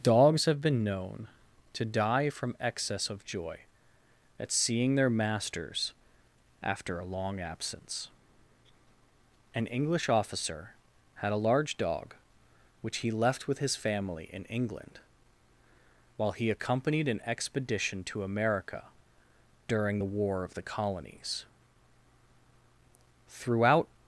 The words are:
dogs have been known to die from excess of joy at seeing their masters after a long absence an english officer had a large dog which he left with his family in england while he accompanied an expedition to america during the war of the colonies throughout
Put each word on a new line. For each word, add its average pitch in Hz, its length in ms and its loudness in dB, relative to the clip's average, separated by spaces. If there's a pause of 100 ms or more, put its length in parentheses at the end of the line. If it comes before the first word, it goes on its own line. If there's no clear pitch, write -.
dogs 151 420 8
have 147 160 2
been 139 220 2
known 101 440 -4 (460)
to - 120 -2
die 113 460 2
from 123 280 -6
excess - 520 -4
of 101 120 -10
joy 82 340 -6 (800)
at - 120 -6
seeing 123 440 2
their 135 160 4
masters 107 800 -2 (720)
after 92 340 -4
a 90 80 -8
long 95 340 -4
absence - 720 -8 (1400)
an 117 140 0
english 147 420 0
officer 101 600 0 (460)
had 104 160 -2
a 107 140 0
large 139 320 2
dog 82 380 -4 (680)
which - 160 -6
he 113 140 -2
left 113 360 0
with 139 120 -2
his 139 160 0
family 98 580 -2
in 95 120 -10
england 113 560 -6 (1160)
while 107 140 2
he 113 180 0
accompanied 143 580 0
an 113 200 0
expedition 117 800 -4
to - 180 -6
america 101 640 -2 (840)
during 104 320 0
the 101 80 0
war 98 400 0
of - 100 -10
the 90 80 -8
colonies - 840 -6 (1800)
throughout 120 600 4 (180)